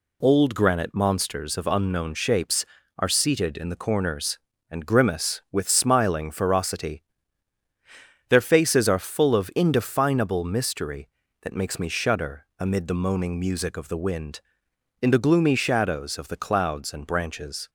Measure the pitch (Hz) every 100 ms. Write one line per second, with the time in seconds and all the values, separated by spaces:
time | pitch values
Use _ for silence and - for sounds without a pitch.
0 | _ _ 127 143 143 110 101 87 82 98
1 | 98 98 - 73 76 - 85 98 95 90
2 | 82 78 - 107 80 - - _ _ -
3 | 92 - 151 135 85 73 85 87 - 107
4 | 90 76 - - _ _ _ 82 80 113
5 | 123 80 - - _ 98 - - 127 127
6 | 107 80 78 - 92 95 92 95 80 78
7 | _ _ _ _ _ _ _ _ _ -
8 | - _ _ 127 - 165 160 135 110 95
9 | - - 151 110 90 - 175 127 - -
10 | 139 135 101 92 87 104 - - 78 71
11 | 73 _ _ _ - 92 95 - 85 -
12 | 123 107 76 69 _ _ 92 98 85 90
13 | 92 95 87 87 92 90 87 - 76 85
14 | 95 85 76 - _ _ _ _ _ _
15 | 127 127 139 170 156 131 - 120 98 76
16 | 71 - 76 85 - 101 87 76 71 76
17 | 73 87 82 - 73 - -